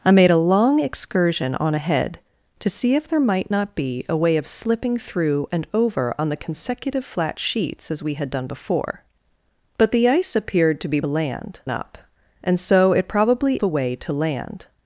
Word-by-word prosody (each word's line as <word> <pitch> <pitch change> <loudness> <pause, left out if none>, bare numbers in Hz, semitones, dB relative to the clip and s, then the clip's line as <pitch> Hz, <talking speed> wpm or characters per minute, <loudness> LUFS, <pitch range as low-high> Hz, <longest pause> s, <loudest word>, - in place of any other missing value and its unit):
I 190 - +6
made 185 -2 +9
a 170 - +6
long 200 - +4
excursion 170 - 0
on 155 0 0
ahead 150 +3 -1 0.4
to 205 - -1
see 245 +7 +1
if 300 +1 -1
there 320 -1 +1
might 200 -7 +1
not 205 0 -1
be 130 -4 -4
a 165 - 0
way 165 0 +3
of 150 - -4
slipping 235 +1 -1
through 155 -10 -2
and 170 -3 -3
over 210 - 0
on 155 +1 -1
the 150 - -3
consecutive 250 - -5
flat 165 - -4
sheets 220 -6 -3
as 155 - -5
we 150 -1 -2
had 145 -2 -5
done 130 -1 -4
before; - - -4 0.7
but 220 -1 +4
the 240 0 +4
ice 320 +1 +2
appeared 165 -8 +1
to - - -5
be 145 0 0
land 145 -4 -4
up, - - -6 0.5
and 180 -1 +2
so 185 0 +5
it 185 - +1
probably 245 +6 +2
the 200 - 0
way 130 -7 -1
to 165 - -6
land. 145 -4 -4
180 Hz, 190 wpm, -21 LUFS, 150-225 Hz, 0.7 s, made